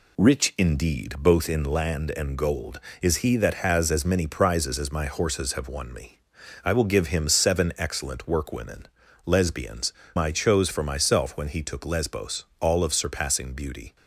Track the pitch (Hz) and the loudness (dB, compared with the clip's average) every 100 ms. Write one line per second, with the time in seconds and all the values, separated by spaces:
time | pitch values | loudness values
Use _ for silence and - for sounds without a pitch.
0 | _ - 104 143 - - 87 69 80 65 | _ 6 6 6 0 2 2 2 0 -2
1 | - 67 80 85 - 78 71 78 80 76 | -6 2 4 4 2 -2 0 -2 -2 -4
2 | 76 - 71 67 73 67 55 - - - | -4 -4 -6 -2 -2 -2 -6 -14 -18 -2
3 | 90 85 123 120 95 - 95 85 80 78 | 0 2 2 4 2 2 0 2 2 0
4 | 82 90 80 - 95 85 69 69 71 76 | 2 0 -2 2 2 2 -2 -4 -4 -4
5 | 71 - 82 - 69 - 65 69 62 55 | -4 -2 -4 -2 -4 -6 -8 -10 -10 -12
6 | - _ _ - - - - 110 104 98 | -16 _ _ -20 -20 -8 0 2 4 4
7 | 78 85 76 - 104 87 85 - 82 - | 2 -2 2 4 4 4 0 -2 -6 -4
8 | 67 65 - 80 - 62 55 52 - _ | -8 -10 -2 -2 -2 -10 -10 -14 -18 _
9 | _ _ - 90 85 65 55 57 - - | _ _ 2 2 2 -2 -10 -6 -8 -8
10 | - 87 78 80 - 98 92 - 73 73 | -6 -2 -2 2 4 4 4 -2 -4 -2
11 | - 101 65 - 73 80 73 - 76 82 | 2 2 0 -6 -6 -6 -6 -8 -4 -4
12 | 76 55 52 - - _ 82 85 85 - | -4 -8 -8 -10 -12 _ 2 2 2 0
13 | 73 - 73 - 64 65 69 - 50 _ | -2 -4 -2 -2 -4 -8 -8 -10 -14 _